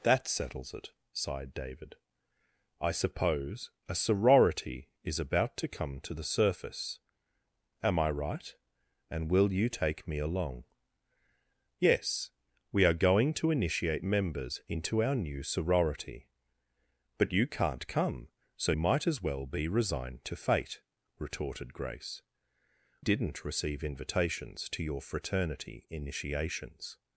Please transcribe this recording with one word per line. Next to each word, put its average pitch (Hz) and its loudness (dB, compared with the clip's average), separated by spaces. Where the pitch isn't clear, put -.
"That 127 4
settles - -6
it," - -12
sighed 67 -6
David. - -10
"I 85 2
suppose 85 -2
a 85 -6
sorority 98 4
is 80 -4
about 85 0
to - -4
come 69 -6
to - -10
the 73 -6
surface. - 0
Am 92 4
I 78 4
right, 76 -4
and 80 -2
will 98 6
you 98 2
take - -2
me 78 -2
along?" 73 -2
"Yes, - 2
we 98 6
are 85 6
going 113 6
to 160 2
initiate 87 0
members 87 -2
into 85 0
our 135 0
new 73 -4
sorority, 80 0
but 92 2
you 104 4
can't 73 -2
come, 107 -4
so - -2
might 92 2
as 139 -2
well 69 -2
be 78 -2
resigned 82 -2
to - -6
fate," - -2
retorted 69 -6
Grace. - -8
"Didn't 104 0
receive 73 -4
invitations 71 -4
to - -6
your 73 -4
fraternity - -4
initiations." 73 -6